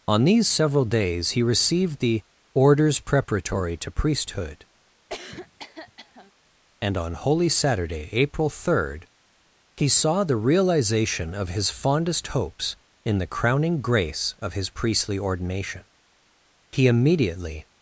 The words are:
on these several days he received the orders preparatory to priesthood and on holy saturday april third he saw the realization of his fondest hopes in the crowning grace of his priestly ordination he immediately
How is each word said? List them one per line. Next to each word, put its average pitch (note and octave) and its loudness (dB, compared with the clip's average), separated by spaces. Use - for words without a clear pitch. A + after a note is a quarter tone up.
on G#2+ 4
these G#3+ 4
several C#3+ 2
days F#2+ -2
he B2 0
received D#3 0
the A2+ 0
orders C#3+ 4
preparatory F#2+ -2
to - -10
priesthood F#2+ -4
and G2+ -2
on E2+ -4
holy D#3+ 0
saturday E2+ -2
april C#3+ 0
third E2+ -4
he D3+ 0
saw E3 2
the C#3+ 0
realization A2 2
of G2 -6
his F#2+ -2
fondest D#3 -2
hopes - -4
in G#2 0
the F2+ -2
crowning D3 0
grace G#2 -2
of G#2 -8
his G2 -4
priestly G#2 -2
ordination F#2 -4
he C3 4
immediately A2 2